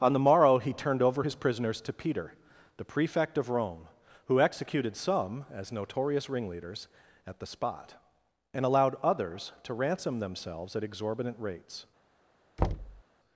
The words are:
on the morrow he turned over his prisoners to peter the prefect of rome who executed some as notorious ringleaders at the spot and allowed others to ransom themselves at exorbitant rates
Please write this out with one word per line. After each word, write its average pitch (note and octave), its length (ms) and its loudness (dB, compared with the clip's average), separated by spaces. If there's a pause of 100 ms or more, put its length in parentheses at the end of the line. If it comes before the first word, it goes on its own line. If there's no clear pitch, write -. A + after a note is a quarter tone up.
on C3 120 6
the C3+ 60 4
morrow C#3 380 8
he B2 160 -2
turned B2+ 280 0
over B2+ 220 4
his D3 160 -2
prisoners A#2 460 0
to - 120 -8
peter F#2 420 -6 (420)
the F#2+ 80 -10
prefect D#3 540 0
of B2 100 -2
rome F#2+ 400 -2 (380)
who C3 140 4
executed C#3 540 0
some C3+ 560 -2
as G2 220 -10
notorious C3+ 560 -4
ringleaders F#2+ 600 -8 (380)
at F#2 120 -14
the G2 80 -10
spot - 480 -8 (580)
and C3 140 0
allowed C3+ 360 4
others G#2 500 -2 (100)
to B2+ 120 -8
ransom C3+ 460 -2
themselves F#2 540 -8
at A2 80 -2
exorbitant G#2+ 560 -6
rates - 480 -10 (1500)